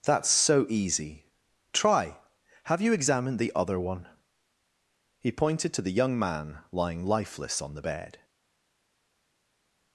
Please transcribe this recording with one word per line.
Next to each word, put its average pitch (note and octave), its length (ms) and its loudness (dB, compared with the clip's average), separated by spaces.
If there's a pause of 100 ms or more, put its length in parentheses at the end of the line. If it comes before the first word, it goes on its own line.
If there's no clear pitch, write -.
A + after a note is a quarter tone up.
"That's - 260 2
so - 400 6
easy." E2 560 -2 (480)
"Try. C#3 460 2 (460)
Have E3+ 160 0
you A3+ 120 4
examined C3 460 0
the A#2 160 0
other F#2 240 0
one?" F2+ 280 -6 (1120)
He A#2+ 120 0
pointed D#3 420 -2
to - 80 -4
the F#2 100 -2
young B2 260 0
man D#2 420 -4 (120)
lying F2 340 -2
lifeless G2 560 -4
on C#2+ 120 -12
the D2 80 -12
bed. D#2+ 400 -8 (1800)